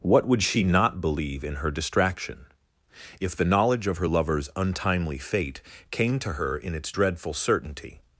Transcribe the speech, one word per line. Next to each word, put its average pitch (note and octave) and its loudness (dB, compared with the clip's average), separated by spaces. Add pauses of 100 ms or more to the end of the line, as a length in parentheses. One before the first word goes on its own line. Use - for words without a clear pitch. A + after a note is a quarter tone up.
What G#2 4
would A#2+ 4
she A2 2
not F#2 4
believe D2 -2
in D2 -6
her D2+ -2
distraction, - -2 (720)
if F2+ -4
the F2+ 0
knowledge G#2 4
of F2+ -2
her F2+ 0
lover's D#2+ 0
untimely F2+ -2
fate D2+ -4 (300)
came A#2+ 0
to F#2 -6
her C#2+ -4
in E2+ -6
its D#2 -8
dreadful F2+ 0
certainty - -4 (180)